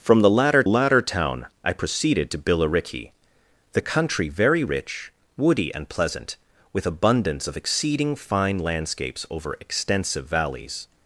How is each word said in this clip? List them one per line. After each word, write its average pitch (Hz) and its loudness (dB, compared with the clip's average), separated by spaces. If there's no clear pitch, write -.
"From 113 6
the 101 8
latter 135 4
latter 127 4
town 71 -4
I 87 0
proceeded 92 -2
to - -6
Billericay; 80 0
the - 0
country 151 -2
very 120 2
rich, - -6
woody, 135 0
and 76 -8
pleasant, - -4
with 95 -2
abundance 90 2
of 78 -8
exceeding 147 -2
fine 98 0
landscapes 80 -4
over 76 -6
extensive - -2
valleys. 76 -4